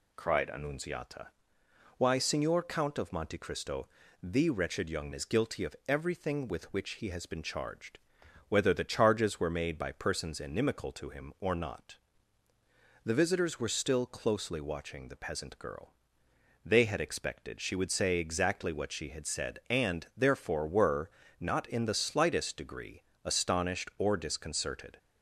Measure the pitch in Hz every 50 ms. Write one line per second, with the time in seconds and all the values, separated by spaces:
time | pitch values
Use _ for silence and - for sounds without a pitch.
0 | _ _ _ - - 90 78 73 69 - 52 67 73 71 69 67 - 73 67 62
1 | - _ - - - - _ _ _ _ _ _ _ _ _ _ - - - _
2 | 131 127 127 131 131 - - 151 147 156 170 175 170 - - 170 151 147 - -
3 | 101 - - 82 80 - - 78 - - 73 - - - 71 67 - _ _ -
4 | - - _ _ - 90 92 131 165 170 131 95 87 82 - - 92 80 80 76
5 | 73 73 69 69 - _ - 110 113 - - - 92 78 - - _ - 139 151
6 | 160 175 175 - - 156 143 147 135 107 87 80 - - - 98 - - - -
7 | 113 98 85 87 - - - 82 76 - - 78 65 57 - - - - - -
8 | _ _ _ _ - - - - - _ 104 101 92 95 85 - - - - -
9 | 113 110 110 110 113 104 - - 95 85 85 85 85 85 82 78 71 67 - _
10 | - 101 95 - - 82 76 - 76 69 73 101 139 139 - - - 76 - -
11 | - - - 67 65 71 - _ 101 95 90 85 82 71 - - _ - - _
12 | _ _ _ _ _ _ _ _ _ _ _ _ _ _ _ _ _ _ _ -
13 | _ 110 113 131 170 165 185 180 180 165 - - 117 107 - - - - 131 123
14 | 123 - - - - 117 107 101 - - 87 78 71 73 76 71 - - - 71
15 | 65 - - _ - - 78 - 73 67 - _ - 55 50 50 - - _ _
16 | _ _ _ _ _ _ _ _ _ _ _ _ _ - 107 117 117 104 101 82
17 | 76 - - - - 64 - - _ - - - - - 98 92 92 87 - -
18 | 107 92 90 87 85 80 80 85 92 90 101 - - 90 78 73 69 - - -
19 | 82 71 73 80 76 - - - 71 62 - - _ _ 117 131 127 98 87 82
20 | - - _ 107 123 139 135 - - - 82 76 78 78 85 107 104 82 71 71
21 | 82 - _ - - - - _ 87 82 104 151 - - - 117 117 110 101 -
22 | - - - 151 160 175 123 82 - - - - 78 69 65 64 58 53 - -
23 | _ _ _ _ _ 90 - - - - 95 90 90 90 92 - - - _ -
24 | 95 104 104 87 80 76 - - - 80 78 - - 76 65 - - - - -
25 | _ _ _ _